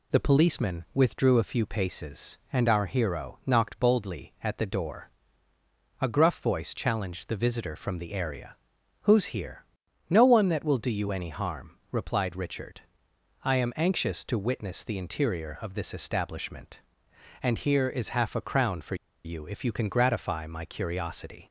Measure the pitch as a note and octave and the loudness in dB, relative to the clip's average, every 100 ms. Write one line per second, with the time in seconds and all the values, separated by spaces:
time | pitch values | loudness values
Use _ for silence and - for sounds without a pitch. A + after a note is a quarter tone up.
0 | _ B2+ - C#3 E3 - G#2 E2+ - C3+ | _ 2 6 6 6 4 -2 -2 -4 2
1 | C3 - C3 B2 G#2 A#2+ A2 - F#2 - | 2 4 4 4 4 0 0 0 0 -2
2 | D2+ - - - _ C3 A#2 G#2+ F#2+ B2+ | -6 -8 -8 -10 _ 0 4 2 2 0
3 | G#2+ E2+ C2+ - - B2 A2 - B2 B2 | 0 -2 -6 -8 2 2 2 2 2 2
4 | G2 D#2+ D#2+ _ A2 - G2+ G2+ D#2+ - | -2 -8 -10 _ -6 -2 -2 -2 -4 -8
5 | - _ _ _ _ _ _ _ _ _ | -16 _ _ _ _ _ _ _ _ _
6 | C3 A#2+ E3 - B2 F2 D#2+ - C3 A2+ | 0 4 4 4 -2 0 -4 -4 -2 -2
7 | F#2 F2+ - G#2 A#2+ A#2 F2 D2+ - F2 | -4 -8 -6 -2 0 0 -4 -6 -4 -4
8 | E2+ G2 E2 C#2+ - - _ _ _ _ | -4 -4 -4 -6 -14 -20 _ _ _ _
9 | - A3 - A2 C#2+ - _ _ _ _ | 4 6 4 -4 -6 -12 _ _ _ _
10 | _ F#3+ B3+ A#3 G3 D#3+ D3+ C3 B2+ G#2 | _ 6 8 8 6 2 2 0 0 0
11 | G2+ F#2+ E2+ D2+ G2 D2+ D2+ _ _ A#2 | 0 -2 -4 -4 -4 -4 -12 _ _ -6
12 | - A2 F#2 F2+ F#2 - - - _ _ | -2 -2 -2 -4 -6 -6 -10 -14 _ _
13 | _ _ _ _ C3+ C3 A#2+ - F3 F#3+ | _ _ _ _ 0 0 0 0 0 2
14 | A2+ - - A2+ G2+ B2+ G2 - - G2 | -2 -2 -2 -2 0 -4 -4 -4 -4 -4
15 | F2+ - C3+ F2 D#2 D2+ G#2 G2 G2 F2 | -4 -2 0 0 -6 -8 -6 -4 -4 -4
16 | - G2 F2+ E2 - - - - _ _ | -2 -2 -2 -6 -8 -10 -14 -20 _ _
17 | _ _ - - B2+ A#2 D3 C#3+ C3 C3+ | _ _ -20 -4 -2 0 2 2 2 -2
18 | - B2 A2+ A#2 - C#3 A#2+ F2 - F#2 | -2 0 0 -2 -2 0 0 -2 -6 -8
19 | _ _ E2 E2 D#2 G2+ B2 - G#2 B2 | _ _ -8 -8 -8 -4 -4 -2 -2 2
20 | B2 A2+ - D#2+ D#2+ E2 E2 - F2+ F2+ | 2 0 -4 -4 -6 -8 -10 -6 -4 -2
21 | E2 - - - - | -4 -6 -8 -14 -20